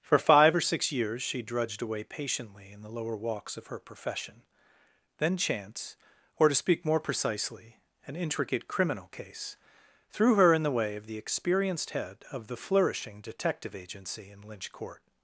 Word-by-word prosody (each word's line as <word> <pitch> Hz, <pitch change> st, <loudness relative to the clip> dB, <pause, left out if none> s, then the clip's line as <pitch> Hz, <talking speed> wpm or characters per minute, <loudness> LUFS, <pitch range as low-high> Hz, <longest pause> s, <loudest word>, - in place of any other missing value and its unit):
For 150 Hz, -, +5 dB
five 155 Hz, +3 st, +9 dB
or 170 Hz, -, +3 dB
six 165 Hz, 0 st, +1 dB
years 120 Hz, -2 st, -2 dB
she 125 Hz, -1 st, -2 dB
drudged 115 Hz, -1 st, -4 dB
away 110 Hz, -2 st, -4 dB
patiently 105 Hz, -10 st, -6 dB
in 105 Hz, +1 st, -18 dB
the 105 Hz, +1 st, -14 dB
lower 115 Hz, -1 st, -5 dB
walks 110 Hz, 0 st, -6 dB
of -, -, -13 dB
her -, -, -9 dB
profession; -, -, -8 dB, 0.8 s
then 170 Hz, +5 st, +1 dB
chance, 105 Hz, -, -3 dB, 0.4 s
or, 155 Hz, -, +8 dB
to 140 Hz, -, +1 dB
speak 175 Hz, +1 st, +2 dB
more 155 Hz, +1 st, +3 dB
precisely, 115 Hz, -5 st, -3 dB, 0.3 s
an 140 Hz, -, -9 dB
intricate 165 Hz, -4 st, -2 dB
criminal -, -, -1 dB
case, -, -, -10 dB, 0.5 s
threw 225 Hz, +2 st, +4 dB
her 180 Hz, -4 st, +9 dB
in 160 Hz, -1 st, +2 dB
the 150 Hz, -, +1 dB
way 110 Hz, -4 st, -1 dB
of 105 Hz, +1 st, -11 dB
the 110 Hz, -1 st, -8 dB
experienced 180 Hz, -, -1 dB
head 95 Hz, +4 st, -6 dB
of 120 Hz, -6 st, -8 dB
the 125 Hz, -, -7 dB
flourishing 185 Hz, -, 0 dB
detective -, -, -5 dB
agency 95 Hz, +2 st, -9 dB
in 100 Hz, 0 st, -19 dB
Lynch 105 Hz, -2 st, -11 dB
Court. -, -, -12 dB
120 Hz, 175 wpm, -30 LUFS, 105-155 Hz, 0.8 s, five